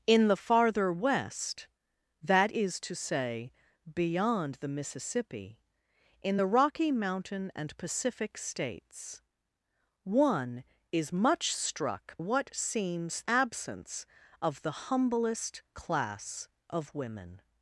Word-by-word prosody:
In 225 -1 +9
the 195 - +6
farther 225 -2 +5
West, 260 +11 -1 0.6
that 195 +2 +6
is 200 -6 -1
to 180 - -7
say, 120 -5 -3 0.4
beyond 175 - +1
the 145 +4 -8
Mississippi, 135 - -5 0.6
in 195 +1 +1
the 195 - +4
Rocky 285 - +5
Mountain 190 -4 -2
and 150 0 -8
Pacific 215 - -3
States, - - -7 0.8
one 190 - +2 0.3
is 160 -2 0
much 270 - +3
struck - - -3
what 240 +12 -1
seems 175 -7 -2
absence 245 +2 0 0.3
of - - -2
the - - -6
humblest 235 -3 +1
class 480 0 -4 0.2
of 165 -4 -5
women. 105 -9 -9
190 Hz, 105 wpm, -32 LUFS, 150-235 Hz, 0.8 s, In